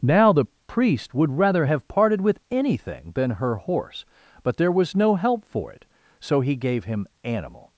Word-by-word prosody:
Now 205 - +7
the - - +3 0.2
Priest 235 - 0
would 140 0 +1
rather 190 -5 +4
have 150 -2 0
parted 215 0 +3
with 205 0 +1
anything 220 - -3
than 130 -1 0
her 120 +1 -2
horse; 100 - -5 0.4
but 125 - -2
there 175 +2 +3
was 185 -1 +1
no 210 +1 +4
help 235 +3 0
for - - -7
it, - - -26 0.3
so 145 -3 +1
he 140 +2 0
gave 125 -2 -3
him 105 -3 -5 0.2
animal. 115 -4 -7
160 Hz, 185 wpm, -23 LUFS, 125-210 Hz, 0.4 s, Now